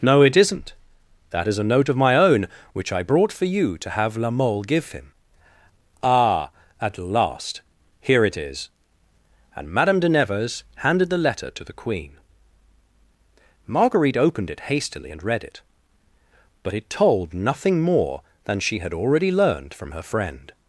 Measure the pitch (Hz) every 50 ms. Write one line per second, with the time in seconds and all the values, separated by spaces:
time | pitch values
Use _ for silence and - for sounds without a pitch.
0 | - 127 135 143 143 139 135 - 101 - 101 73 - - - _ _ _ _ _
1 | _ _ _ _ _ _ - 85 87 107 101 104 104 107 120 135 139 143 131 131
2 | 135 127 127 143 185 190 147 107 95 - - - - - _ 98 92 - 101 90
3 | 90 - 135 165 202 214 - - 196 185 185 202 175 107 85 80 - 104 - 107
4 | 107 110 110 113 113 117 120 131 135 120 104 104 101 104 147 165 - - - 69
5 | 64 67 _ _ _ _ _ _ _ _ _ _ _ _ _ _ _ _ _ _
6 | - 127 127 123 120 110 95 80 73 69 _ _ _ _ _ _ 110 107 - -
7 | 87 90 101 120 104 80 62 - - - - - _ _ _ _ _ _ _ _
8 | - - 131 120 110 98 - 90 73 69 67 - - - _ _ _ _ _ _
9 | _ _ _ _ _ _ _ _ _ _ _ - 71 73 85 117 151 190 196 185
10 | 175 170 160 151 131 107 98 101 113 117 - - - - - - - 143 170 185
11 | 185 170 185 175 160 139 113 - - 67 - - 85 - - - - 120 107 87
12 | 71 69 71 _ _ _ _ _ _ _ _ _ _ _ _ _ _ _ _ _
13 | _ _ _ _ _ _ _ _ _ _ _ _ _ - 107 165 214 247 - 190
14 | 151 135 127 117 135 170 - - 95 80 76 - - - 139 147 - - - 71
15 | 64 65 78 78 87 107 117 110 - - - - _ _ _ _ _ _ _ _
16 | _ _ _ _ _ _ _ _ _ _ _ _ _ 95 95 110 - _ - -
17 | 208 190 120 95 90 80 90 90 98 120 143 - - 196 190 165 160 175 180 139
18 | 87 69 67 - _ _ _ _ _ - 104 98 - - 110 98 87 85 80 82
19 | 101 131 147 160 185 190 180 196 202 165 92 71 67 69 - - - 71 78 82
20 | - - - 110 101 85 69 64 67 - _ _ _